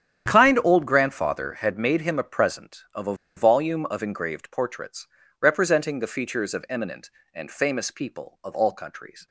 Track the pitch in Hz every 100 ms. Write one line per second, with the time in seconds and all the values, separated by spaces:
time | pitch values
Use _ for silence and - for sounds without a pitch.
0 | _ _ - 214 269 254 170 180 127 135
1 | 135 - 78 71 69 - 107 98 120 160
2 | 156 151 - - 101 - - - _ -
3 | 98 98 _ - 113 123 160 160 151 107
4 | 104 104 85 76 - - 123 - - -
5 | - _ _ _ 147 151 175 156 151 139
6 | 113 - 123 123 101 92 - 127 98 64
7 | - _ _ 80 78 - 143 131 - -
8 | 131 - 67 _ 98 - 107 - 76 -
9 | 52 - -